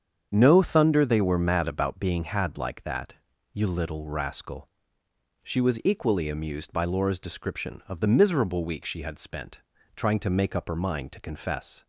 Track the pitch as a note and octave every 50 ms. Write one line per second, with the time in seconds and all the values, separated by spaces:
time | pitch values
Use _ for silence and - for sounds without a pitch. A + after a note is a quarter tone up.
0 | _ _ _ _ _ _ G#2 G#2 A#2+ C#3 E3 F#3 F#3 - - D#3+ D3+ D#3+ D3 D3+
1 | D3 A#2 A#2+ G#2+ G2+ F#2 F2+ F2 F2 F2 F2+ F2 D#2+ D#2+ D2 - D2 C#2 - -
2 | G2 F#2 F2 E2+ E2 - G#2 G2+ F#2+ E2 - D2+ B1 B1 B1 - _ E2 C2+ B1+
3 | C2+ - - _ _ _ _ _ _ _ _ G#2 G#2+ F#2+ F2 F2 E2+ D#2 D#2 D#2
4 | D#2 D2+ D2+ D2+ C#2+ C#2 - - - - C#2+ C2+ - _ _ _ _ _ _ _
5 | _ _ _ _ _ _ _ _ _ - - B2+ B2 B2+ A#2+ A2+ - F#3+ G#3 _
6 | - A#2+ G#2 F#2 D#2 D2+ D2+ D2+ D#2 D#2 C#2+ D2 - - - E2 E2+ F2 F2+ F#2+
7 | F#2+ F#2+ F#2+ F2+ - F#2+ - - - G2 - - - - - - _ - F#2+ E2
8 | G#2+ G#2 A2 D3+ G3+ G3 F3 D3 A2+ F2+ F2 F2 E2 E2 E2 - - - - E2+
9 | D2 D#2+ D#2 - - - - D2 A#1 - - - _ _ _ _ _ _ _ -
10 | - G#2+ G#2+ G#2 - G2+ F2+ F#2+ G2 F#2+ - F#2+ - - E2 E2+ F#2 F#2+ E2 D2
11 | C2 C2+ - - - D#2 D2+ - - - D#2 C2 - - - - _